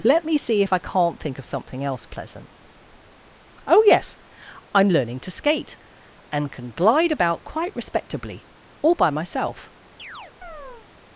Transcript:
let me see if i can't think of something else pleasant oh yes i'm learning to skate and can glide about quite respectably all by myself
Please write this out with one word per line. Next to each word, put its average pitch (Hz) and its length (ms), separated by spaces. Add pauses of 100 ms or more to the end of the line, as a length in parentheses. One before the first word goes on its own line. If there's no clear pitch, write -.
let 285 220
me 311 120
see 208 260
if 196 100
i 180 80
can't 175 400
think 135 200
of 131 60
something 131 380
else 139 220
pleasant - 440 (1160)
oh 403 200
yes - 300 (600)
i'm 196 160
learning 131 300
to 185 100
skate - 460 (540)
and 147 200
can 120 240
glide 277 380
about 175 320
quite 339 280
respectably 117 720 (360)
all 339 140
by 170 140
myself 156 640 (1400)